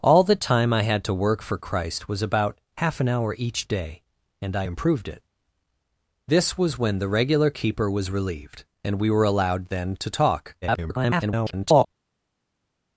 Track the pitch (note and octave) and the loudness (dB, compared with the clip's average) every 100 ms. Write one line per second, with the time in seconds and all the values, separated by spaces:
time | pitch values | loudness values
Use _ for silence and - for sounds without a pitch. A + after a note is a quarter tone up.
0 | - E3 F#3 G#3 - A#2+ A#2 A2+ A2 G#2+ | 6 6 6 0 2 2 4 2 2 0
1 | - F#2 G2+ A2 - G2 - F#2+ E2 - | 0 0 0 0 -4 -8 -4 -4 -4 -8
2 | - G2+ G#2 A2 G#2 - _ - E3 - | -6 -4 0 0 0 -4 _ -4 -4 0
3 | B2+ B2 A2 A2+ A#2+ - - G2+ D#2+ D2+ | 0 0 -2 -4 -6 -6 -4 -4 -4 -12
4 | _ _ _ _ G2 G2 F#2 F2 E3 D3 | _ _ _ _ -6 -4 -4 -2 -2 -2
5 | G2 - _ _ _ _ _ _ _ _ | -4 -14 _ _ _ _ _ _ _ _
6 | _ _ - E3 - - F3 A#2+ A2+ G2 | _ _ 2 2 2 0 -2 2 0 0
7 | G2 G#2+ C3 D3+ D3+ - A2 G#2 G#2 G2+ | 0 0 2 2 2 0 -2 0 -2 -2
8 | F2+ G2 F#2+ D#2 C#2 - - _ G#2 G2+ | -2 -2 -4 -6 -12 -20 -20 _ -4 -2
9 | G#2+ G#2+ G#2+ G2+ F#2 F#2 F#2 F#2 F2+ F#2+ | 2 2 2 2 0 -2 -4 -6 -4 -6
10 | A2 - D3 D#2+ - - F2+ F2+ E2 B2+ | -6 0 0 0 -8 -8 -4 -4 -4 -2
11 | A#2+ E3+ G#2+ A2+ A2 F#2+ G2 D3+ - _ | 0 0 0 -2 -2 -4 4 4 4 _
12 | _ _ _ _ _ _ _ _ _ | _ _ _ _ _ _ _ _ _